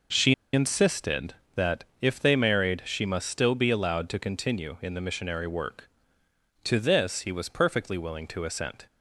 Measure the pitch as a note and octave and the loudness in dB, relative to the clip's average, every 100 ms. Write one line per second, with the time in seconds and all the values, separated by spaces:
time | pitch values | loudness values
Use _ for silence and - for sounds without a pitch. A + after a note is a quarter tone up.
0 | _ - C3+ C3 _ C3+ C3+ - G3+ - | _ 2 4 4 _ 0 0 2 2 2
1 | - C#2+ E2 - _ - F2+ E2+ - _ | -4 -4 -4 -12 _ -2 0 -2 -8 _
2 | C3 - D3 C#3 A2+ G2+ F#2 F2+ - - | -2 2 2 4 4 4 2 0 -4 -4
3 | G2+ F#2 - - A#2+ B2+ A#2+ A2 F#2 E2+ | -2 -2 -4 2 2 4 2 2 0 0
4 | E2 G2+ G2+ F#2+ C#3 A2 D#2 D#2+ F#2 F2+ | -2 -6 -4 -4 -2 -2 -6 -8 -8 -4
5 | F#2 - F2+ E2 E2+ E2+ C2+ - - _ | -6 -6 -6 -4 -4 -4 -6 -10 -20 _
6 | _ _ _ _ _ _ - A#2 A#2+ F#3 | _ _ _ _ _ _ 0 0 4 2
7 | F#2 - F#2+ F2+ - - E3+ A#2+ - F#2 | 2 -4 -6 -6 -6 2 2 2 -4 -4
8 | E2 D#2 D#2+ F#2 E2 - D2+ - - _ | -4 -8 -8 -6 -6 -6 -8 -8 -20 _